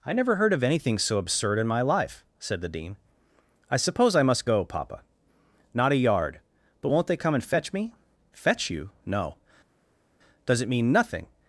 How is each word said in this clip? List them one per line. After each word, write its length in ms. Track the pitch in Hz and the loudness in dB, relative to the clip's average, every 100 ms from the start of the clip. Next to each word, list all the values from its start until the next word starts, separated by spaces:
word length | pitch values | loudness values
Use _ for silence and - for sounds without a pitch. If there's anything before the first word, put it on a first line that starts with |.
"I 80 | - | -2
never 240 | 220 254 196 | -2 0 2
heard 160 | 214 | 2
of 100 | 170 | 2
anything 340 | 123 160 127 107 | 2 2 0 -2
so 200 | - 104 | 0 -2
absurd 420 | 87 - 107 107 | -2 -2 0 0
in 80 | 113 | 0
my 160 | 113 | 0
life," 420 | 131 185 120 - _ _ | 0 0 -2 -8 _ _
said 220 | - 95 | -8 -6
the 80 | 85 | -4
Dean. 280 | 80 82 101 _ _ _ _ _ _ _ | -8 -10 -14 _ _ _ _ _ _ _
"I 80 | 120 | -2
suppose 380 | - 180 247 | 0 2 4
I 80 | 175 | 4
must 240 | 131 120 | 4 2
go, 180 | - 107 | 2 0
papa?" 380 | 87 80 - - _ _ _ _ _ _ _ | 0 -6 -8 -12 _ _ _ _ _ _ _
"Not 180 | 120 131 | -2 2
a 60 | 139 | 4
yard." 420 | 123 95 76 71 _ _ _ _ | 4 2 0 -6 _ _ _ _
"But 100 | 139 | 0
won't 180 | 147 170 | 0 0
they 100 | 170 | -2
come 160 | 165 | 0
and 100 | 143 | 0
fetch 300 | - 165 - | 0 -2 -2
me?" 220 | 190 226 _ _ _ _ | -6 -8 _ _ _ _
"Fetch 380 | - - - - | -2 -2 0 -4
you? 220 | 80 85 _ - | -6 -10 _ -6
No." 300 | 101 82 - _ _ _ _ _ _ _ _ _ _ - | -4 -4 -10 _ _ _ _ _ _ _ _ _ _ -2
"Does 140 | 120 | -2
it 80 | 120 | 0
mean 240 | 123 117 | 0 2
nothing." 340 | 185 240 82 90 _ | 2 0 -8 -12 _